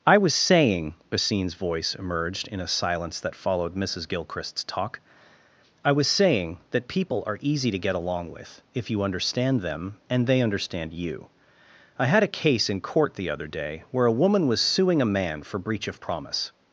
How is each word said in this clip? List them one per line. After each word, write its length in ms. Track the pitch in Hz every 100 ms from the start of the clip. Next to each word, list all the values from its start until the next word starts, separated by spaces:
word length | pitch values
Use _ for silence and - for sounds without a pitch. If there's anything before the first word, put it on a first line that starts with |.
"I 120 | - 202
was 160 | 190
saying," 600 | - - 175 135 90 78 82 _
Basine's 420 | 104 - 104 92
voice 400 | - 90 82 -
emerged 540 | - 95 85 85 95 -
in 120 | 98
a 80 | 87
silence 520 | - 90 87 85 -
that 160 | 87
followed 400 | - 101 92 85
Missus 320 | 92 98 92 80
Gilchrist's 560 | 90 80 87 - -
talk, 360 | - - 98 - _ - - _ _ _ _ _
"I 60 | 143
was 160 | 143 139
saying 500 | - 196 113 82 87 _
that 160 | 123 -
people 360 | 190 185 113 101
are 100 | 104
easy 300 | 143 147 127
to 80 | 95
get 160 | 95
along 380 | 90 87 87 85
with 320 | 73 - - _
if 160 | 127 117
you 140 | 104
understand 580 | 98 90 - - 131 131
them 380 | 87 76 92 107 _
and 160 | 127
they 160 | 120 131
understand 500 | 117 98 - 92 80
you. 360 | 82 85 55 - _ _ _ _ - _ -
I 80 | 131
had 160 | 208
a 140 | 202 -
case 300 | 160 117 -
in 140 | 98
court 320 | - 160 151
the 160 | - 87
other 160 | 73
day 380 | 76 80 76 78 -
where 160 | 127 120
a 120 | 113
woman 280 | 185 202 143
was 120 | 110
suing 440 | - - 185 165
a 100 | 117
man 300 | 98 90 76
for 160 | 71 98
breach 280 | 98 107 -
of 140 | -
promise. 540 | - 82 71 - - _ _